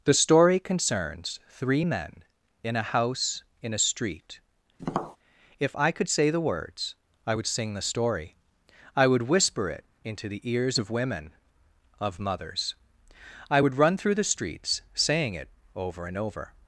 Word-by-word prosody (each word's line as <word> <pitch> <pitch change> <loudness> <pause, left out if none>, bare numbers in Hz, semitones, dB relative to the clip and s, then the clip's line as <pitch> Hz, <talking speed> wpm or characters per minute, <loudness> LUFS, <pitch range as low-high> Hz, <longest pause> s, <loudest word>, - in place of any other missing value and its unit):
The 145 - +6
story 170 +5 +8
concerns 165 - -2
three 135 +4 0
men 170 -2 -4 0.4
in 115 0 -3
a 110 - 0
house 120 +3 0 0.2
in 115 -2 -6
a - - -4
street. - - 0 1.2
If 140 -2 -1
I 145 +2 +3
could 175 +2 -3
say 150 -3 +4
the 165 +1 0
words 150 - -4 0.3
I 110 - 0
would 110 0 -2
sing 110 -3 -2
the 100 - -7
story. 115 -8 -2 0.6
I 135 - +7
would 130 -2 +4
whisper 185 +9 +3
it - - -10 0.2
into 110 -1 -8
the 100 -1 -8
ears 125 +2 +1
of 115 - -4
women, 115 -9 -4 0.7
of 105 -4 -4
mothers. 95 -3 -3 0.8
I 140 -1 +7
would 140 -2 +3
run 155 +5 +6
through 205 +1 +1
the 210 - +1
streets - - -1
saying - - +2
it - - -10 0.3
over 90 -2 -7
and 90 +2 -8
over. 105 0 -7
125 Hz, 160 wpm, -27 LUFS, 105-150 Hz, 1.2 s, story